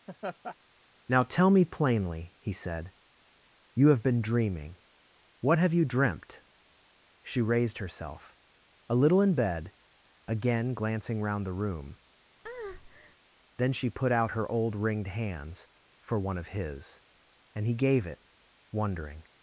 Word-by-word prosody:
"Now 125 0 +6
tell 180 +10 +5
me 190 -2 +8
plainly," 95 - -1
he 105 - -5
said. 85 0 -4 0.8
"You 140 +5 +8
have 135 -7 +5
been 120 -3 +2
dreaming. 100 -8 -2 0.6
What 160 +7 +4
have 180 -1 +3
you 170 -1 +4
dreamt?" 125 - -1 0.8
She 125 - -2
raised 120 0 +1
herself 95 -6 -8 0.5
a 120 - +1
little 150 +10 +6
in 200 -2 +5
bed, 100 - -1 0.5
again 115 +3 0
glancing 110 0 -3
round 105 -1 -2
the 95 - -5
room; 90 -8 -6 1.6
then 125 +2 +1
she 125 0 -1
put 130 +3 -1
out 115 -1 +3
her 110 -2 -3
old 115 -1 0
ringed 105 -1 -2
hands 95 -6 -7 0.3
for 115 - -3
one 95 -1 -3
of 85 -1 -9
his, 75 -9 -7 0.5
and 105 +1 -3
he 120 - +1
gave 135 -2 +3
it, 85 - -11 0.5
wondering. 80 -8 -5
110 Hz, 135 wpm, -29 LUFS, 95-125 Hz, 1.6 s, me